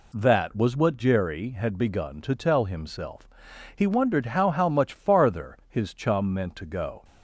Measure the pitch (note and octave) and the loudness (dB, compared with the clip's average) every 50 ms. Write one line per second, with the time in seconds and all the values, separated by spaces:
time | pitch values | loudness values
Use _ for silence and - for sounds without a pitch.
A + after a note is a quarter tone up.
0 | _ - - A2 G#2+ B2+ A#2 G2 E2+ E2+ - G#2 A2+ B2 B2 C#3+ D#3 E3 C#3+ A#2 | _ -10 -8 0 4 4 4 4 2 -2 -2 0 0 0 2 2 0 0 0 2
1 | A2+ B2+ B2 G#2+ F#2 E2 D2+ D#2+ G2+ B2+ B2+ G2 A2+ A2+ G2+ F2+ A#2+ A2 F2+ G2+ | 2 4 4 4 2 0 -4 -6 -8 -8 -6 -4 -4 -4 -2 -2 -2 -2 -2 -4
2 | D#2+ C#2+ D2 D2+ - - C3+ - - E3 D#3 C#3 A2+ F#2 F#2 D#2+ D#2+ D2 - - | -4 -4 -10 -10 -6 -6 -6 -2 0 2 2 2 0 -2 -4 -8 -8 -10 -10 -10
3 | E2+ C2 - - - - - - - - - - - - - - G3+ G3 G3+ A#3+ | -10 -10 -10 -14 -20 -20 -20 -20 -20 -20 -20 -20 -20 -20 -2 0 0 2 2 2
4 | C4+ B3+ G3+ D3 A#2+ A#2 A#2 F3+ G3 G3 D#3 F3+ F3+ E3+ D3 D3 C3+ - - - | 2 2 2 0 0 0 0 2 2 2 2 2 0 2 2 2 0 0 -4 -6
5 | _ - G3+ F#3 D3+ A#2+ F2 E2 C#2 - - _ _ _ - B2 G#2+ - - - | _ 4 6 6 6 4 2 -2 -10 -12 -16 _ _ _ -4 -4 -4 -4 -6 -4
6 | - - G#2 G2 G2+ G2 F#2+ F#2+ F#2 F2+ - - E2 D#2 E2+ F2+ D#2+ C#2 C2 G#2+ | -2 0 0 2 0 0 -2 -2 -4 -6 -8 -10 -12 -8 -6 -4 -4 -6 -8 -12
7 | - - _ - | -20 -20 _ -20